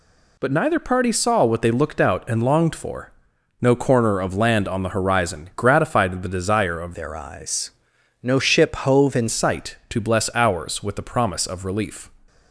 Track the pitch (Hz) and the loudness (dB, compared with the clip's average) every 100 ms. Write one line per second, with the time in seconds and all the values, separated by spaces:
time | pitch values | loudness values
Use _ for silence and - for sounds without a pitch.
0 | _ _ _ _ 131 147 269 330 - 254 | _ _ _ _ -2 0 0 -2 0 0
1 | 247 220 240 226 123 113 113 117 147 - | 2 0 0 2 2 2 2 2 -2 2
2 | 139 92 - 113 120 156 165 - - 65 | 0 0 -2 -2 2 2 2 -2 -10 -10
3 | - - _ _ _ _ 123 120 - 127 | -14 -20 _ _ _ _ 2 2 4 4
4 | 113 98 92 95 113 110 87 95 92 101 | 4 0 -2 0 2 2 0 -4 -4 -2
5 | 92 95 87 76 80 - 120 151 151 113 | 0 0 0 -6 -14 0 4 4 2 2
6 | 92 92 92 92 90 107 95 85 87 85 | 0 -2 -6 -4 0 0 0 -4 -8 -10
7 | 73 78 71 85 76 - - _ _ _ | -10 -10 -12 -14 -8 -8 -8 _ _ _
8 | _ _ 120 135 - - 151 - 135 135 | _ _ -2 0 2 4 4 2 2 4
9 | 143 127 113 - 160 90 - - _ 117 | 4 2 -2 0 0 -2 -8 -18 _ -4
10 | 107 113 - 117 120 87 - - 104 98 | 0 0 0 2 2 0 -6 -8 -6 -8
11 | - 123 117 80 - 92 92 101 104 - | -6 -2 -2 -2 -6 -6 -4 -4 -4 -10
12 | - - _ _ _ | -20 -20 _ _ _